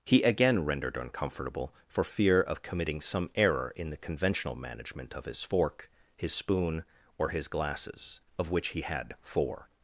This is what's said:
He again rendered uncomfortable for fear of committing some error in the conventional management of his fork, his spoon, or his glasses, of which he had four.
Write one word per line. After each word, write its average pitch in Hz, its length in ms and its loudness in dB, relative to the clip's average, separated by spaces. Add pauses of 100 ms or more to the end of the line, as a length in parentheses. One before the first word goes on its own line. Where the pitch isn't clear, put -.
He - 200 6
again 117 420 4
rendered 65 320 -2
uncomfortable 64 760 -6 (140)
for - 160 0
fear 92 380 4
of - 220 -2
committing 78 380 -4
some 90 340 -2
error 73 400 2
in 82 160 -6
the 73 120 -10
conventional 87 520 -2
management 62 580 -10
of 65 120 -8
his 60 180 -8
fork, - 480 0 (260)
his - 180 -2
spoon, 85 500 0 (340)
or 78 120 0
his 78 180 -2
glasses, - 720 -4 (180)
of 85 120 -2
which 87 200 0
he 82 120 -4
had 64 400 -6
four. - 480 -2 (140)